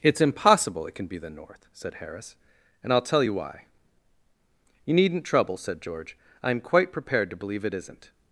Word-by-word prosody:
"It's 155 Hz, +1 st, +4 dB
impossible 160 Hz, -, +4 dB
it -, -, -15 dB
can 100 Hz, -, -9 dB
be 90 Hz, -, -10 dB
the 85 Hz, -1 st, -12 dB
north," 75 Hz, -, -19 dB
said -, -, -11 dB
Harris, -, -, -14 dB, 0.5 s
"and -, -, -3 dB
I'll 125 Hz, 0 st, +5 dB
tell 150 Hz, +1 st, +2 dB
you 110 Hz, -5 st, 0 dB
why." 95 Hz, -, -9 dB, 1.2 s
"You 150 Hz, -, 0 dB
needn't 180 Hz, -2 st, +3 dB
trouble," 95 Hz, -, +1 dB
said -, -, -8 dB
George; 80 Hz, 0 st, -11 dB, 0.2 s
"I 125 Hz, -, -1 dB
am 120 Hz, -1 st, -1 dB
quite 180 Hz, +7 st, +3 dB
prepared 100 Hz, -, -2 dB
to -, -, -11 dB
believe 100 Hz, +2 st, -8 dB
it 105 Hz, -2 st, -3 dB
isn't." 95 Hz, -, -12 dB
120 Hz, 195 wpm, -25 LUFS, 95-160 Hz, 1.2 s, I'll